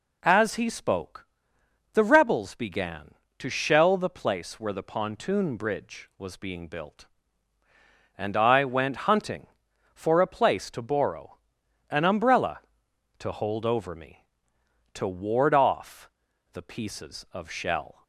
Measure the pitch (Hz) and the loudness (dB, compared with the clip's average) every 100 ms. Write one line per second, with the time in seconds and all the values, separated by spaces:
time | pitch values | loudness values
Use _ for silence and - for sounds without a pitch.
0 | _ _ 160 190 220 - 233 - - 92 | _ _ 4 4 4 -2 -6 -4 -2 -2
1 | 76 - _ _ _ _ _ _ _ - | -4 -18 _ _ _ _ _ _ _ 0
2 | 214 311 262 147 98 - 110 92 87 80 | 6 6 6 2 -4 -8 -6 -4 -6 -8
3 | 73 _ _ _ 135 - - 151 175 190 | -18 _ _ _ -8 -6 4 6 6 4
4 | 180 - 127 95 82 - 107 98 - 113 | -2 -4 -4 -4 -8 -8 -6 -6 -6 -6
5 | 107 107 - 202 180 110 107 90 - - | -6 -6 -4 -2 -2 -2 -4 -4 -8 -20
6 | - _ 98 - 98 87 85 85 76 _ | -20 _ -14 -10 -10 -10 -10 -12 -12 _
7 | - _ _ _ _ _ _ _ _ _ | -20 _ _ _ _ _ _ _ _ _
8 | _ - 101 107 117 135 139 127 135 120 | _ -10 -4 2 4 4 4 -2 -2 -2
9 | - 214 - 82 - _ _ _ _ _ | 0 0 0 -12 -14 _ _ _ _ _
10 | 160 165 185 - 226 101 - - 117 143 | 0 2 0 2 2 2 -6 -12 -4 0
11 | 120 80 67 - _ _ _ _ _ 147 | 0 -4 -14 -20 _ _ _ _ _ 0
12 | 170 208 240 247 95 76 _ _ _ _ | 2 2 4 4 2 -6 _ _ _ _
13 | _ _ 107 - 107 110 113 117 95 82 | _ _ -10 -6 -4 -2 0 -2 -4 -14
14 | 71 - _ _ _ _ _ _ _ - | -16 -20 _ _ _ _ _ _ _ -6
15 | 104 90 101 117 147 147 123 80 - - | -6 -4 -2 2 4 4 4 0 -8 -20
16 | - _ _ _ _ 90 - - 107 - | -20 _ _ _ _ -18 -14 -10 -10 -10
17 | 76 - - 95 82 - 92 82 62 - | -14 -18 -14 -14 -12 -8 -2 -4 -4 -20